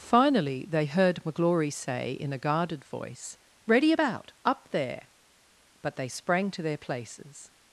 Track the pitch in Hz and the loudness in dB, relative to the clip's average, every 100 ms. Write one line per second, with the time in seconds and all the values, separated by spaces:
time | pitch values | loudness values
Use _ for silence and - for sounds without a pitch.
0 | - 240 277 254 143 131 - 156 151 165 | 4 4 6 4 2 -4 -2 0 0 4
1 | 185 170 160 156 170 175 151 - - 123 | 4 2 -6 0 2 2 0 -4 -6 -4
2 | 123 135 147 135 151 156 175 156 - 123 | -4 -6 -6 -4 0 0 0 -6 -10 -10
3 | - 127 - - _ _ - 233 311 320 | -10 -12 -16 -18 _ _ 4 4 6 4
4 | 285 190 - _ - 262 - 180 127 - | 0 -2 -10 _ -2 -2 -4 -4 -2 -6
5 | - _ _ _ _ _ _ _ 147 - | -14 _ _ _ _ _ _ _ -8 -6
6 | 131 - - 175 196 185 156 147 - 127 | -8 -6 -2 0 0 -4 -6 -6 -6 -8
7 | 113 - 139 143 - _ _ | -8 -16 -18 -20 -20 _ _